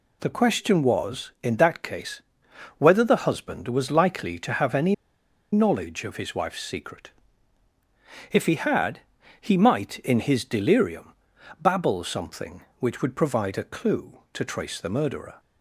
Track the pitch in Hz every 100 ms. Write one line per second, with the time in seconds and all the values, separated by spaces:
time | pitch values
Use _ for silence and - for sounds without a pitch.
0 | _ _ 147 - 240 - - 180 131 98
1 | 76 131 - _ 123 113 165 - - 90
2 | - - _ _ _ - - _ 147 190
3 | 233 233 - 113 - 85 - 123 131 151
4 | 180 - - 85 - 117 135 139 175 202
5 | _ _ _ _ _ 208 214 123 85 -
6 | 107 - 98 92 82 - - 82 - -
7 | - _ _ _ _ _ _ _ _ _
8 | _ - - 202 - 160 302 262 87 -
9 | _ _ - - - 185 233 113 98 -
10 | - 120 123 127 - 110 107 240 107 80
11 | - _ _ _ - - 190 185 160 92
12 | 85 - 82 - 98 90 - _ 123 -
13 | 139 - 156 120 98 104 - - 220 170
14 | - - _ - - - 78 - 92 113
15 | 151 78 - - _ _